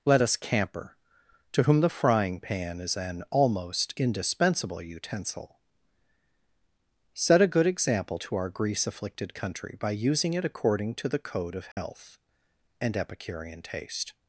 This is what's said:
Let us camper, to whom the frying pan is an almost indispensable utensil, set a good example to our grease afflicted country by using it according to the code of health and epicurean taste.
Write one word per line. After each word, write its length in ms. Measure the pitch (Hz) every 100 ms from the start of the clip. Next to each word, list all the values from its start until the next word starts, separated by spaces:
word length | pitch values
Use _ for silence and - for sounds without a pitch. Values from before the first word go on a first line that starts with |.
Let 200 | - 139
us 160 | 120 -
camper, 580 | - 113 95 85 90 _ _ _ _ _ _
to 120 | -
whom 180 | 131 151
the 80 | 165
frying 500 | - 135 113 95 90
pan 400 | - 98 87 87
is 160 | 90
an 280 | 98 92 87 -
almost 600 | 139 135 98 90 90 - -
indispensable 840 | 127 101 - - 180 170 98 87
utensil, 800 | 85 82 - 107 90 - - _ _ _ _ _ _ _ _ _ _ _ _ _ _ _ _ -
set 260 | - 175
a 60 | 196
good 180 | 165 170
example 540 | 180 - 107 85 85
to 160 | - 101
our 120 | 92
grease 380 | - 107 104 -
afflicted 480 | - 104 - 101
country 420 | - 98 - - -
by 100 | 107
using 440 | 104 120 151 175
it 120 | 170 180
according 480 | - 117 104 107 117
to 120 | 131
the 100 | 147
code 380 | - 101 85 90
of 120 | -
health 520 | - 82 - - - _ _ _ _ _ _
and 160 | 120 101
epicurean 640 | 92 90 - 85 82 82
taste. 540 | - 85 - - - _